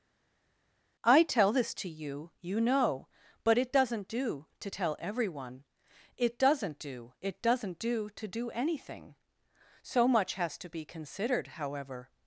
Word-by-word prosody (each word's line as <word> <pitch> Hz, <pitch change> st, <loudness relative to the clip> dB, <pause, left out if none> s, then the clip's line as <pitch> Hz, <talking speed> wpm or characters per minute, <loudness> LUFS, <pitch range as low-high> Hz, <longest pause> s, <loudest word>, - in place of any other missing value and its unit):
I 255 Hz, +7 st, +10 dB
tell 215 Hz, -11 st, +4 dB
this 245 Hz, -1 st, +1 dB
to 185 Hz, -, -5 dB
you, 155 Hz, 0 st, -8 dB
you 190 Hz, +5 st, -2 dB
know, 235 Hz, -, +2 dB, 0.4 s
but 225 Hz, +1 st, +6 dB
it 255 Hz, +1 st, 0 dB
doesn't 240 Hz, -7 st, +2 dB
do 225 Hz, -, -3 dB
to 200 Hz, -, -6 dB
tell 175 Hz, -6 st, -2 dB
everyone. 145 Hz, -, -4 dB, 0.5 s
It 240 Hz, -1 st, +1 dB
doesn't 265 Hz, -, +3 dB
do. 125 Hz, -4 st, -10 dB
It 195 Hz, -1 st, -5 dB
doesn't 230 Hz, -7 st, +1 dB
do 230 Hz, -2 st, -1 dB
to 215 Hz, +1 st, -8 dB
do 230 Hz, +4 st, -5 dB
anything. 285 Hz, +5 st, -4 dB, 0.7 s
So 240 Hz, -2 st, +3 dB
much 225 Hz, -7 st, +3 dB
has 175 Hz, -5 st, -2 dB
to 180 Hz, -, -11 dB
be 165 Hz, -2 st, -7 dB
considered. 195 Hz, -, -3 dB
However 140 Hz, -4 st, -7 dB
205 Hz, 145 wpm, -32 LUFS, 155-240 Hz, 0.7 s, I